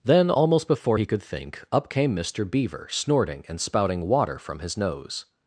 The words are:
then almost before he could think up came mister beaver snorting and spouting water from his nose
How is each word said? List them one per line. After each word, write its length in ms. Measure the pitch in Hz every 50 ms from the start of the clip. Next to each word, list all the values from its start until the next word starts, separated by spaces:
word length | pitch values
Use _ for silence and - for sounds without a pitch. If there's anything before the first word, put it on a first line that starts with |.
| _
then 280 | 117 151 180 180 175
almost 360 | - 139 156 160 165 160 -
before 300 | - - - - 123 110
he 120 | 104 107
could 180 | - 113 101 -
think 400 | - - 73 71 71 - - - _
up 180 | - 139 - -
came 240 | - 135 143 139 104
mister 320 | 87 85 - - - 104
beaver 420 | 92 123 139 131 95 - 73 - -
snorting 540 | - - - 143 147 135 107 82 71 69 -
and 120 | - 85 82
spouting 480 | - - - 110 101 92 92 87 85
water 300 | 90 120 143 120 78 67
from 220 | 73 - - 78 76
his 180 | 80 87 -
nose 480 | 101 101 92 73 69 - - - - - _ _ _ _